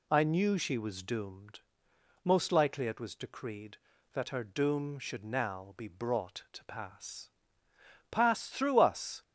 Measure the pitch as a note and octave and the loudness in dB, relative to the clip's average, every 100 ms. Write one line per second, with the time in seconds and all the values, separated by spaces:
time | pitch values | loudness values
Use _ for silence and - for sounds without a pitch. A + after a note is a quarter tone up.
0 | _ D3+ D#3 E3 G#3 G3 - B2 G#2+ F#2 | _ 4 4 4 2 2 0 -2 -2 -6
1 | F#2 A#2 G2 F#2+ G#2 - _ _ _ _ | -4 -2 -4 -10 -18 -20 _ _ _ _
2 | _ _ F3+ F#3 - F3 D3 C#3+ A#2+ A2 | _ _ 4 4 6 4 4 0 -4 -4
3 | A2+ - - - B2 G#2 G#2 - _ _ | -10 -8 -12 -8 -8 -8 -12 -18 _ _
4 | _ C#3+ B2 C3 A2 C#3+ C#3+ D3 C#3+ C#3+ | _ -6 -2 -4 -4 0 2 2 -4 -8
5 | - A2+ G#2+ B2+ A2 F#2+ G2 G2 A2 F2+ | -8 -8 -2 -2 -2 -4 -12 -12 -14 -6
6 | A#2+ A#2+ F2+ - - - - A2+ F#2+ F#2 | 0 0 0 -14 -18 -20 -12 -10 -12 -14
7 | - - - _ _ _ _ _ - - | -16 -16 -18 _ _ _ _ _ -20 -20
8 | _ - A#3 A3 - - C#4 B3+ C3+ - | _ 2 4 2 -6 -2 2 6 6 4
9 | - - _ | -10 -12 _